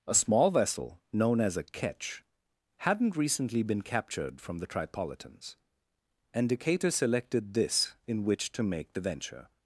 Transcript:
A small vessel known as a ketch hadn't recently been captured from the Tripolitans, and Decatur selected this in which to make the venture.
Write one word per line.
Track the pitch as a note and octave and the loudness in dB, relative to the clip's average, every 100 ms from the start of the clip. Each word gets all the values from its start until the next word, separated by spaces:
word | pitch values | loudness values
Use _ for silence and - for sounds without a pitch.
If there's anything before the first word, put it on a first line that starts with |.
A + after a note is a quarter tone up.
| - | 2
A | |
small | - - G#2+ F3+ | 0 4 6 6
vessel | E3 G2+ - B1 - _ | 4 2 -2 -8 -12 _
known | G#2+ A2+ A#2 | 2 4 4
as | G#2+ | 2
a | F2 | 0
ketch | - - G2+ - - - _ _ _ _ _ _ | -6 -6 -6 -6 -12 -12 _ _ _ _ _ _
hadn't | E3+ G#3 A#3+ | 0 2 0
recently | E3 D3 - B2+ A#2 | 2 0 0 0 0
been | A2 G#2 | 0 -2
captured | - A#2+ - - C#2 C2 | 0 -4 -2 -6 -6 -8
from | - E2+ | -8 -8
the | |
Tripolitans, | F2 - D#2 - E2+ C2 - - - - _ _ _ _ _ _ _ | -4 -6 -4 -6 -6 -8 -16 -16 -18 -20 _ _ _ _ _ _ _
and | A#2 A#2+ | -2 0
Decatur | B2 D#3+ F3 F3+ | 0 0 0 0
selected | - B2+ B2 - B2 G#2 | 2 2 2 2 -2 0
this | G#2+ G#2+ - - - - | 2 2 2 0 -4 -4
in | A2 | -2
which | G#2 G2+ - | 2 0 0
to | - | -2
make | G#2+ E2 D2+ | -2 -2 -4
the | - | -4
venture. | F#2 D2 - B1 A1+ _ | -4 -6 -10 -14 -20 _